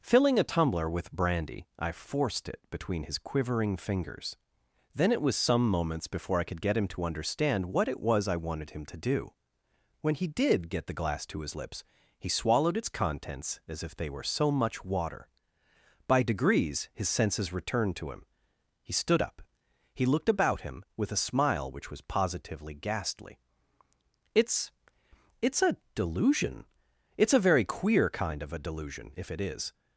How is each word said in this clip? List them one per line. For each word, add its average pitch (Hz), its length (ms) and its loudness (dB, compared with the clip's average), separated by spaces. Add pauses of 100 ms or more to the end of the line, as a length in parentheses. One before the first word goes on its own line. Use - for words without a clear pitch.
Filling 262 380 6
a 180 40 4
tumbler 92 460 2
with 85 220 -2
brandy, 87 560 0 (100)
I 85 140 -2
forced - 580 -4
it - 100 -10 (120)
between 82 320 -4
his - 160 -6
quivering 113 580 0
fingers. 87 640 -6 (560)
Then 175 180 2
it 202 100 0
was 139 140 2
some 120 340 2
moments 82 380 0
before 90 320 0
I 85 60 -2
could 82 160 -8
get 104 160 0
him 101 100 0
to - 160 -4
understand 90 640 -2
what 131 220 0
it - 120 -6
was 107 260 2
I 92 100 0
wanted 80 360 -4
him 78 140 -8
to - 120 -14
do. 113 360 -2 (680)
When 151 140 0
he 180 120 -2
did 151 440 2
get 85 160 -4
the 85 80 -6
glass 76 340 -2
to 80 140 -6
his 73 120 -8
lips, 65 300 -10 (340)
he 92 120 -6
swallowed 151 480 2
its 226 100 -6
contents - 800 -4
as 80 160 -6
if 82 100 -10
they 78 160 -6
were 69 140 -10
so - 260 0
much 131 340 0
water. 92 440 -4 (800)
By 131 140 6
degrees 113 720 2
his - 160 -4
senses 101 420 0
returned 95 460 0
to 71 140 -6
him. 50 120 -14 (600)
He - 100 -8
stood - 280 2
up. - 200 -4 (520)
He 127 120 0
looked 147 240 4
about 165 320 2
him, 69 220 -10 (120)
with 107 160 -2
a - 140 -2
smile 104 460 0
which 69 180 -12
was 69 120 -10
positively 80 760 -4
ghastly. 104 640 -6 (960)
'It's - 340 2 (720)
it's 269 200 0
a 370 160 4 (180)
delusion.' 87 680 0 (520)
'It's 220 160 6
a 208 120 6
very 147 180 8
queer 180 480 2
kind 78 320 -2
of 76 100 -8
a 80 60 -6
delusion, 73 560 -6
if 90 160 -8
it 80 80 -6
is. - 340 -6 (220)